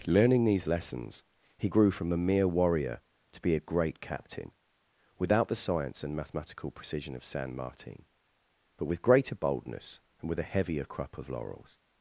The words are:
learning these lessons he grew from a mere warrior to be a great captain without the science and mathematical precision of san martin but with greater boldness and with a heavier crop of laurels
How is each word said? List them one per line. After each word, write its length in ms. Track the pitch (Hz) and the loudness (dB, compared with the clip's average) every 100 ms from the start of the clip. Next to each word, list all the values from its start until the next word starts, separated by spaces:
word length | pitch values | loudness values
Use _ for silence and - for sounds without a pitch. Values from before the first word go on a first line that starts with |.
| - | 6
learning 380 | 92 120 127 | 6 6 6
these 200 | 113 98 | 4 2
lessons 580 | 78 82 - 64 55 - _ _ _ _ | 2 -2 -2 -6 -10 -14 _ _ _ _
he 100 | 104 | 2
grew 240 | 107 104 | 6 6
from 220 | - 85 | 4 0
a 40 | 85 | 0
mere 300 | 87 98 95 | 2 4 4
warrior 560 | 85 87 82 65 58 _ _ _ | 4 2 2 -2 -6 _ _ _
to 100 | - | -4
be 140 | 90 | 0
a 140 | 80 - | 0 0
great 300 | 82 82 - | 0 0 -4
captain 520 | - 76 - - 50 _ _ _ _ _ _ _ | -10 -10 -8 -12 -12 _ _ _ _ _ _ _
without 300 | 90 107 113 | 2 2 2
the 80 | |
science 480 | 117 - 87 69 - | 0 0 0 -2 -6
and 120 | 73 | -6
mathematical 540 | 76 73 78 82 - 73 | -6 -6 -8 -8 -10 -12
precision 460 | - - 78 71 | -10 -8 -8 -8
of 100 | 64 | -10
san 300 | - 71 65 | -8 -6 -6
martin 500 | 64 64 - - - _ _ _ _ _ _ _ _ | -6 -10 -10 -16 -16 _ _ _ _ _ _ _ _
but 80 | |
with 160 | 76 85 | -4 0
greater 340 | 117 131 135 | 6 6 6
boldness 680 | 107 71 67 64 50 - - _ _ | -2 -2 -2 -6 -10 -10 -14 _ _
and 80 | 82 | -4
with 100 | 82 | -4
a 140 | 80 | -2
heavier 320 | 98 90 76 | -2 -2 -4
crop 320 | 69 - 71 - | -6 -8 -8 -10
of 140 | 65 | -10
laurels 480 | 62 52 - - - _ _ | -10 -10 -14 -18 -20 _ _